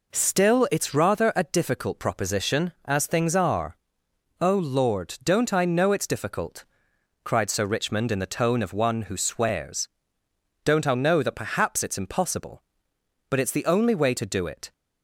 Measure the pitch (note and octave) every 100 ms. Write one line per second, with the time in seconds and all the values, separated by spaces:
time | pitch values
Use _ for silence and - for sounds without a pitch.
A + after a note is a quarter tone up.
0 | _ - - - G3+ B3 B3 D#3+ - C#3+
1 | F3 G#3 A3+ - F3+ F3 D3 B2+ G#2 E2+
2 | - - F#2 G2 - C3+ F3 - - C#3+
3 | - E3 E3 F#3 E3+ G2 D2+ - _ _
4 | _ _ _ _ F3 G3 D#3 C3+ B2+ G2+
5 | E2+ - - G3+ B3 F#3+ F3+ E3+ G3 G3+
6 | - - G2+ - E2+ - - _ _ _
7 | _ _ - A#2+ G#2 - G2+ A2 - G#2+
8 | A#2 G2+ F#2 - A#2+ B2 G2 G2 A2+ A2+
9 | G#2 F#2 - - A#2 F#2 C#2 - - _
10 | _ _ _ _ _ _ - D#3 D3 B2
11 | C#3+ E3+ A#2 - G#2+ - G#3+ - - -
12 | F#2+ - F3+ F#2 - B1 _ _ _ _
13 | _ _ _ C3 B2+ D3+ D3+ F#3 A#3 G3+
14 | C#3 B2+ G#2+ G2+ E2+ C2+ - _ _ _